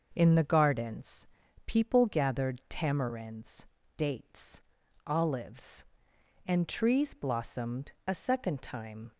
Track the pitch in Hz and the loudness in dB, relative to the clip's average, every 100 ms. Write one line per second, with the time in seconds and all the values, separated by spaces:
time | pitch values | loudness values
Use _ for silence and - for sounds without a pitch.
0 | _ - 170 165 147 160 147 123 117 110 | _ 4 6 6 6 4 4 2 -4 -8
1 | - - - _ _ - - 226 220 247 | -8 -10 -10 _ _ -16 -2 0 4 4
2 | 240 160 139 127 131 127 _ - 156 143 | 4 2 2 0 -2 -4 _ -2 0 0
3 | 123 117 113 113 - - - _ _ - | -2 -4 -8 -10 -10 -12 -14 _ _ -4
4 | 147 131 - - - - _ _ _ _ | -4 -4 -10 -8 -8 -8 _ _ _ _
5 | - 156 165 131 101 123 - - - _ | -2 0 2 0 -6 -10 -10 -10 -12 _
6 | _ _ _ _ - 175 170 - 226 262 | _ _ _ _ -2 0 0 0 2 2
7 | 294 - 139 117 117 - 117 123 143 _ | 0 -4 -2 -2 -2 -6 -4 -6 -8 _
8 | - 190 - 190 180 143 - 120 110 107 | -6 -2 0 0 0 -4 -6 -10 -10 -12
9 | 113 | -14